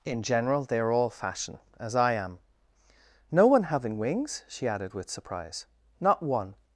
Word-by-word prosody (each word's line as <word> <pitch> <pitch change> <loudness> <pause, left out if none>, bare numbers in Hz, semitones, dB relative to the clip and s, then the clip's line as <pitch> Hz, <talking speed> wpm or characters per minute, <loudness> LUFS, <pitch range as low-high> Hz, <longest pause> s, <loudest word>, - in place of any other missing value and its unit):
"In 120 -4 -5
general 130 +5 +1
they 115 -2 -1
are 115 0 +1
all 120 0 +3
fashion 95 -3 -7 0.2
as 115 +1 -7
I 125 -1 +5
am." 95 -5 -6 0.9
"No 185 +6 +8
one 260 -3 +7
having 135 - -3
wings?" 250 - -3
she 130 - -5
added 100 -4 -4
with 95 -3 -9
surprise. - - -9 0.3
"Not - - +3
one." 115 -10 -2
120 Hz, 170 wpm, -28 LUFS, 105-140 Hz, 0.9 s, No